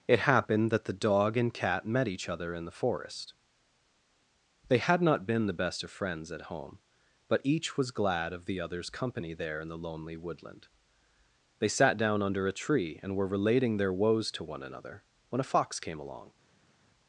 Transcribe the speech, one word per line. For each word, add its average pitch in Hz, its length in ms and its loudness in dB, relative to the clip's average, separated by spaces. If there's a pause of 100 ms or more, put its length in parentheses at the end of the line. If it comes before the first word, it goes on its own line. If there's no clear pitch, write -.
It 120 120 8
happened 110 520 4
that 110 140 0
the 104 80 -4
dog 104 440 2
and 120 160 2
cat 92 320 -2
met 120 220 0
each 92 200 -6
other 85 260 -4
in 85 120 -6
the 82 60 -10
forest. - 640 -6 (1300)
They 123 120 6
had 175 220 4
not 127 260 4
been 113 180 2
the 98 80 0
best 85 300 -2
of 85 80 -10
friends 82 400 -6
at 78 120 -10
home, 73 360 -10 (480)
but - 160 2
each 156 340 0
was 127 140 0
glad 87 420 0
of 87 120 -10
the 95 140 -4
other's 87 300 -6
company 101 440 -6
there 80 280 -6
in 80 80 -8
the 82 80 -10
lonely 82 400 -8
woodland. 82 500 -12 (920)
They 110 80 2
sat 123 300 4
down 107 260 2
under 98 240 0
a 95 60 0
tree 90 500 -2
and 98 120 -4
were 98 120 0
relating 107 500 2
their 98 160 2
woes 110 380 2
to - 120 -10
one 76 200 -10
another 67 400 -14 (260)
when 123 100 -2
a 135 100 -4
fox - 300 0
came - 200 -8
along. 101 320 -12 (760)